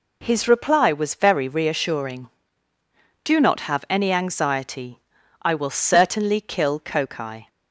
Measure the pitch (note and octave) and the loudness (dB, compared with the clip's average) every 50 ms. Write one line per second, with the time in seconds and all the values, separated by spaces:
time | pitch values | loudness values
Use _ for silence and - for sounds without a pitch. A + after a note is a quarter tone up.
0 | _ _ _ _ - - A#3 G#3+ - A#3+ A#3+ A3+ - - D#4 D4+ B3+ F3+ D3+ C#3+ | _ _ _ _ -2 -2 0 0 4 2 2 2 4 2 4 4 4 2 2 0
1 | D3+ C#3+ - _ - G3+ F#3+ D3 C3 C3 C3+ D#3+ D#3+ D#3 D#3+ - - F3 D#3+ D3 | -2 -4 -2 _ 4 4 4 4 -2 -2 -2 -2 -2 0 -2 -2 -2 -2 -2 -2
2 | C#3 C3 B2+ B2+ B2 A#2+ _ _ _ _ _ _ _ _ _ _ _ _ _ _ | -4 -6 -8 -12 -16 -18 _ _ _ _ _ _ _ _ _ _ _ _ _ _
3 | _ _ _ _ _ - D#4 D#4+ C#4 F3 - - - - D3 C#3+ - _ F#3 G3+ | _ _ _ _ _ 0 2 4 4 2 2 0 -4 -4 -4 -4 -2 _ -2 0
4 | G3+ F#3+ F#3 F3+ F#3 F3+ - - D#3+ C#3+ C#3 C3+ C3 - - C3+ B2 B2 A#2+ _ | 0 0 0 -2 -2 -4 -4 -2 -2 -2 -2 -4 -6 -8 -12 -12 -12 -12 -14 _
5 | _ _ _ _ _ _ _ _ - E3+ E3 D3 C#3+ C#3 - - - - F3+ E3+ | _ _ _ _ _ _ _ _ -2 -2 -2 0 -4 -4 -2 -2 0 4 6 6
6 | F#3 - - G#3+ G#3 G#3 G#3 G#3+ _ - - - D#3 C#3+ D3 D3+ _ - - D#3 | 4 4 2 -2 0 0 -2 -2 _ -6 -2 -2 0 0 -2 -4 _ -4 -2 -2
7 | C#3 - - - A#2 A2 A2 A2+ A2 _ _ _ _ _ | -2 -2 -6 -12 -10 -10 -12 -16 -18 _ _ _ _ _